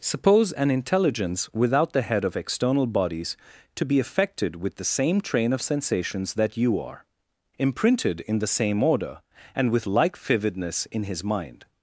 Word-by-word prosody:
Suppose 205 0 +4
an 140 0 +1
intelligence 130 - 0
without 130 +7 +2
the 135 - +1
head 110 -3 -1
of - - -2
external 130 +1 0
bodies 90 -6 -2 0.4
to - - -2
be 140 0 +2
affected 145 - -1
with 95 +3 -6
the 95 - -9
same 150 - +2
train 120 -12 0
of 130 -2 -1
sensations 100 - -2
that 110 +1 0
you 115 -3 +2
are, - - -11 0.5
imprinted 135 - +1
in 110 +3 -2
the 105 - -2
same 105 -1 +1
order, - - 0 0.3
and 125 -3 +1
with 120 -1 +1
like 110 - +2
vividness 95 -6 -1
in 110 -1 -5
his 95 -4 -5
mind. 100 - -5
115 Hz, 165 wpm, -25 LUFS, 100-140 Hz, 0.5 s, Suppose